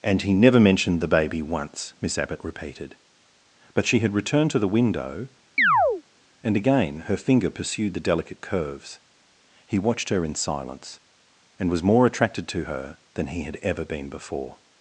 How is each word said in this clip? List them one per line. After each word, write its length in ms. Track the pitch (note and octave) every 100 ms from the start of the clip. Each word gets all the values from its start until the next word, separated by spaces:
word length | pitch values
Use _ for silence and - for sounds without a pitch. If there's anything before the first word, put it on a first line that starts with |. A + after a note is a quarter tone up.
"And 200 | A2 G2
he 100 | F#2+
never 260 | G2 B2 B2
mentioned 420 | G#2 F#2+ - F2
the 100 | E2
baby 320 | E2 D#2 D#2+
once," 520 | D2+ E2 C#2+ - - _
Miss 180 | F2+ -
Abbott 260 | C#2+ D#2
repeated. 520 | E2 - D2+ - C#2 - _ _ _ _ _ _ _
But 120 | - -
she 140 | A#2+
had 140 | G#2+
returned 380 | G2+ G2+ D3 D#3
to 80 | B2+
the 80 | G2+
window, 600 | A2 A#2+ E2 C2 D2+ C3+ _ _ - C6+ C6 D#5+ G4 _ _ _ _
and 140 | A2 G2+
again 440 | A#2 C3+ D#2+ D2+
her 160 | E2 G2
finger 320 | - B2+ F2
pursued 440 | - - - G#2
the 60 | E2+
delicate 400 | F#2 E2 - -
curves. 600 | - F#2+ D2 C#2+ - - _ _ _ _ _ _ _
He 120 | G2+
watched 300 | G#2 A#2 -
her 140 | G2+
in 120 | D#2+ D2+
silence, 640 | - D2 B1+ C#2 - - _ _ _ _ _ _
and 100 | F#2
was 140 | F2
more 220 | F#2 A2+ B2+
attracted 420 | - A2+ - E2+
to 160 | F#2
her 340 | D#2 C#2 C2+ - _ -
than 120 | C#2+
he 140 | E2
had 160 | D2 -
ever 220 | G2 E2
been 240 | D#2 D#2 C#2
before. 500 | D2+ - C#2+ B1+ - _ _